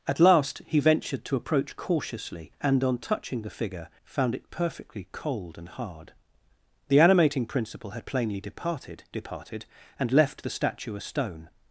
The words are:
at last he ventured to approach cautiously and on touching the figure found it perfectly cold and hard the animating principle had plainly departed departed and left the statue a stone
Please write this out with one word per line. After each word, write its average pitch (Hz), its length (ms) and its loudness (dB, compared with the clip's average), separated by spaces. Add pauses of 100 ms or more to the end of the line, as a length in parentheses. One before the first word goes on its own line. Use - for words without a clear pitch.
at 135 120 -2
last 165 460 6
he 156 140 2
ventured 151 460 2
to - 100 0
approach 139 400 -2
cautiously - 840 -4
and 135 240 2
on 127 140 0
touching - 460 -4
the 104 80 -8
figure 90 400 -6 (160)
found 127 280 0
it - 160 -8
perfectly - 640 -6
cold 92 480 -6
and 87 80 -12
hard 87 460 -12 (760)
the 139 140 6
animating 165 440 6
principle 110 460 -4
had 113 160 -10
plainly 110 360 -2
departed 104 720 -10
departed 107 540 -10 (340)
and 120 140 0
left 143 300 2
the 127 80 -6
statue - 460 -4
a 95 40 -8
stone 85 480 -8 (220)